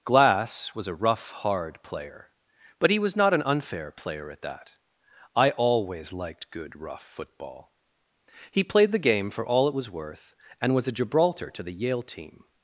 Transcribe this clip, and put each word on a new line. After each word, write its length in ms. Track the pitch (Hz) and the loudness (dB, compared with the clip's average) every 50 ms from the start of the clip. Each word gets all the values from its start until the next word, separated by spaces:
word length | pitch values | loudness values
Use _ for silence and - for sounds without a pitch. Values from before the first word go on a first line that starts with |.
| _ | _
Glass 680 | - 120 131 139 127 98 95 113 - - - - - - | 6 6 8 8 8 6 4 0 -4 -6 -6 -8 -8 -8
was 140 | 113 95 | -6 -6
a 80 | 95 85 | -6 -4
rough, 340 | 78 104 113 113 - - - | 0 2 2 2 0 -4 -16
hard 520 | - - - 104 101 92 85 80 76 - - | -14 -6 -2 -2 -2 -2 -4 -6 -10 -16 -12
player, 460 | - - 80 73 73 - - - _ _ _ _ _ _ _ - - _ _ | -10 -8 -8 -8 -10 -14 -18 -20 _ _ _ _ _ _ _ -20 -20 _ _
but 100 | 160 165 | 2 2
he 80 | 208 | 4
was 180 | 214 208 202 202 | 2 2 0 2
not 200 | 208 202 196 185 | 4 4 4 4
an 80 | 151 147 | 4 2
unfair 480 | 135 143 147 - - - 85 78 73 | 2 0 0 -2 -4 -8 -8 -8 -10
player 400 | - - - 87 78 76 76 76 | -14 -10 -8 -8 -8 -8 -8 -12
at 120 | 71 _ | -12 _
that. 300 | - 73 69 - - - _ _ _ _ _ _ _ _ _ - - _ _ | -10 -10 -10 -10 -16 -20 _ _ _ _ _ _ _ _ _ -20 -20 _ _
I 140 | 117 131 143 | 4 4 4
always 640 | - - 120 120 120 117 101 90 92 82 78 - 92 | 4 2 2 4 4 2 0 -2 -8 -10 -10 -10 -8
liked 380 | 90 90 82 80 _ - _ | -6 -8 -8 -8 _ -18 _
good, 220 | - 85 78 73 71 | -12 -12 -12 -12 -12
rough 300 | 73 78 78 67 - - | -14 -12 -12 -12 -14 -16
football. 720 | - - - 78 _ _ _ 71 67 64 65 - _ _ _ _ _ _ _ _ _ _ _ _ _ - - - - | -18 -14 -14 -14 _ _ _ -14 -14 -14 -16 -20 _ _ _ _ _ _ _ _ _ _ _ _ _ -20 -20 -20 -2
He 140 | _ 196 190 | _ -2 -2
played 300 | - - 208 208 208 208 | 4 6 6 6 6 4
the 120 | 208 151 | 2 2
game 240 | 127 110 101 98 101 | 2 2 2 0 -4
for 160 | - - 110 | -6 -6 -4
all 220 | - 123 127 135 | 0 2 2 2
it 60 | 147 139 | 2 0
was 160 | 135 123 113 | -4 -6 -6
worth 460 | 90 80 76 76 78 - - - _ _ _ - - _ | -10 -10 -10 -10 -12 -16 -20 -20 _ _ _ -20 -10 _
and 120 | - 123 131 | -2 0 0
was 140 | 131 120 | 0 0
a 60 | 131 117 | -2 -4
Gibraltar 560 | 113 120 107 143 156 170 180 170 - - - | -4 -4 0 2 2 2 2 0 -6 -12 -12
to 140 | - - 90 | -10 -10 -10
the 100 | 87 90 | -10 -8
Yale 300 | 90 117 127 127 123 120 | -6 -4 -4 -4 -4 -6
team. 420 | - - - 78 - - - - _ _ _ | -10 -14 -14 -16 -16 -18 -20 -20 _ _ _